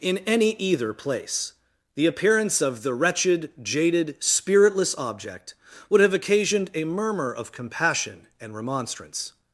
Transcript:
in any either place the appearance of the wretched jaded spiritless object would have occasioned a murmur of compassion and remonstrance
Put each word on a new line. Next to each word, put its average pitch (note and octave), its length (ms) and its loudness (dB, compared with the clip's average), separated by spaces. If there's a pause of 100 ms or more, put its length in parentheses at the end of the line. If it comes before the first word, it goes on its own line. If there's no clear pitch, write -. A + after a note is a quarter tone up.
in F#3 180 0
any A3 340 2
either C#3+ 400 0
place - 600 -6 (420)
the D3+ 120 2
appearance G#3 520 2
of B2+ 220 0
the B2+ 140 -2
wretched E3+ 560 0 (100)
jaded D#3 560 0
spiritless G3 800 4
object G#2 580 -8 (360)
would G3+ 100 6
have G3 140 6
occasioned G3 600 0
a D#3 120 -2
murmur F#3 460 -2
of A2+ 200 -10
compassion B2 720 -2 (140)
and G#2+ 160 -14
remonstrance A2 760 -8 (200)